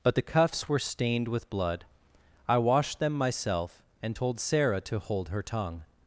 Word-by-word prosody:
"But 125 0 +4
the 130 - +4
cuffs 165 +3 +3
were 145 -2 +2
stained 120 -1 0
with 115 0 -3
blood. 85 -4 -2 0.6
I 120 +2 +6
washed 125 +5 +3
them 150 -1 +2
myself, 120 - -1 0.2
and 110 +1 -4
told 125 -1 -2
Sarah 140 -9 +2
to 110 +3 -4
hold 95 -4 -4
her 105 +4 -3
tongue." 95 -7 -5
115 Hz, 180 wpm, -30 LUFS, 95-130 Hz, 0.6 s, I